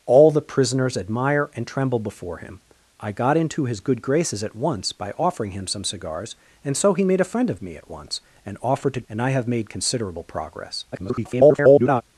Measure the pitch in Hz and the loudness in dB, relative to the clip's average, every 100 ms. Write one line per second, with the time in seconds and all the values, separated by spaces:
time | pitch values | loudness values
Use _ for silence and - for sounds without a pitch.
0 | - 127 156 151 - - 123 131 127 120 | 8 8 8 6 0 0 2 2 -2 -4
1 | 92 113 135 147 143 - 120 - 135 120 | -4 -2 0 0 -2 -6 -6 -4 -2 -2
2 | 104 - 90 82 - 95 _ - _ _ | -4 -8 -10 -10 -14 -18 _ -20 _ _
3 | 107 101 123 156 160 - 127 104 - 120 | -10 -2 2 2 0 -2 -4 -4 -2 -2
4 | - 147 170 101 104 104 127 107 - - | 0 0 0 -6 -8 -4 -4 -4 -8 -8
5 | 101 - 170 - 104 95 92 104 92 92 | -10 -2 -4 -2 -8 -8 -8 -6 -8 -8
6 | 85 80 110 - _ _ 143 139 202 180 | -8 -8 -10 -16 _ _ -6 0 2 2
7 | 190 185 175 226 247 113 92 76 - 80 | 0 0 0 -2 -2 -4 -10 -14 -14 -16
8 | 71 - _ _ - 101 117 135 139 127 | -10 -12 _ _ -14 -6 -2 0 -2 -4
9 | 113 110 127 135 117 120 107 98 - 123 | -8 -4 0 0 -2 -4 -4 -6 -4 -4
10 | 101 85 - 85 78 - - - - - | -6 -8 -10 -8 -8 -12 -12 -12 -12 -12
11 | 95 123 107 123 143 139 143 139 123 127 | -6 -6 -4 6 6 8 8 8 6 2
12 | - | 0